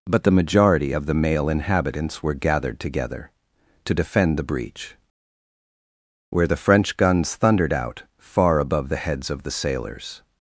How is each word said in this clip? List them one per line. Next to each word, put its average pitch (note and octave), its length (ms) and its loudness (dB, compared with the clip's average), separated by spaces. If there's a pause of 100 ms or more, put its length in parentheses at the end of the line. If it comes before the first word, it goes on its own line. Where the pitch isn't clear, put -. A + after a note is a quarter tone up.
But G2 160 0
the - 80 4
majority F2+ 600 4
of C#2+ 140 -4
the D2+ 80 -2
male D#2 360 2
inhabitants D#2 720 -2
were D2+ 100 -2
gathered C#2 460 -2
together B1+ 520 -8 (540)
to - 80 -2
defend E2+ 440 2
the D#2 60 -4
breach, - 540 -8 (1300)
where E2+ 180 0
the D#2+ 100 0
French G2+ 400 4
guns F2+ 400 2
thundered F#2 360 2
out B1 320 -6 (140)
far E2+ 420 2
above C#2+ 280 -2
the D2+ 80 -2
heads C#2+ 340 -6
of C#2+ 120 -6
the D2 80 -8
sailors. B1+ 720 -6 (220)